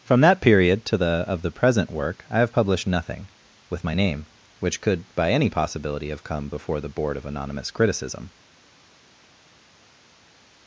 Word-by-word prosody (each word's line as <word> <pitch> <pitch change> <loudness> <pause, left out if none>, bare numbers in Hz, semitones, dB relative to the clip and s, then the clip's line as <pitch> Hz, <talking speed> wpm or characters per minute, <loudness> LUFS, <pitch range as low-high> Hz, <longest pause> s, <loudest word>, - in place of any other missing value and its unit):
From 125 -1 +4
that 185 +4 +7
period 100 -3 +6
to 110 - +1
the 85 -2 0
of 95 -4 -3
the 85 - -3
present 120 -6 +2
work - - -5
I 110 - 0
have 120 0 +2
published 100 -7 +1
nothing, 90 +1 -3 0.4
with - - -7
my 85 -2 -3
name, 85 -5 0 0.3
which - - -2
could - - -2
by - - +1
any - - +3
possibility 75 0 -4
have 75 - -9
come 75 -2 -7
before 75 - -5
the 75 - -8
board 70 0 -4
of 70 - -11
anonymous 70 -2 -7
criticism. - - -2
85 Hz, 165 wpm, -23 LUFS, 75-100 Hz, 0.4 s, that